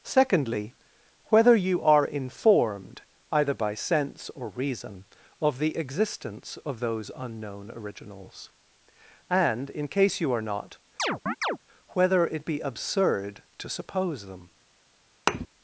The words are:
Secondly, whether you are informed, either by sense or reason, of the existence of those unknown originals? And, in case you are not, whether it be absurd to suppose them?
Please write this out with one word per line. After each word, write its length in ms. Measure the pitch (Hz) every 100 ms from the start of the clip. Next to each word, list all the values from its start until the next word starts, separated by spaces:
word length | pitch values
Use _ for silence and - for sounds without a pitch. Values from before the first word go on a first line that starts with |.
Secondly, 680 | - 262 262 170 120 113 107 _ _ _ _ _
whether 300 | _ 214 226
you 260 | 226 185 180
are 240 | 156 151
informed, 960 | 143 143 131 - 226 180 117 101 113 - - _ _
either 220 | 151 143
by 200 | 135 104
sense 560 | 107 - 156 139 - -
or 140 | - 117
reason, 560 | 101 139 123 - 95 - - - _
of 180 | 147 127
the 160 | 156 165
existence 800 | 135 139 143 - 117 101 - -
of 140 | 151 117
those 320 | 117 113 104 -
unknown 540 | 127 113 107 101 101
originals? 760 | 117 104 - 104 98 92 - - _ _ _ _ _ - - _
And, 400 | 185 151 117 135
in 180 | 160 147
case 320 | 196 196 -
you 140 | 151
are 80 | 117
not, 360 | 107 104 - - _ - 440 - - - - - _ _ _
whether 360 | 180 180 180 165
it 200 | 151 -
be 140 | 147
absurd 840 | 143 113 - - 185 104 98 104 _ -
to 100 | -
suppose 580 | - - 190 185 135 98
them? 240 | 92 90 _ _ _ _ _ _ _ - - - _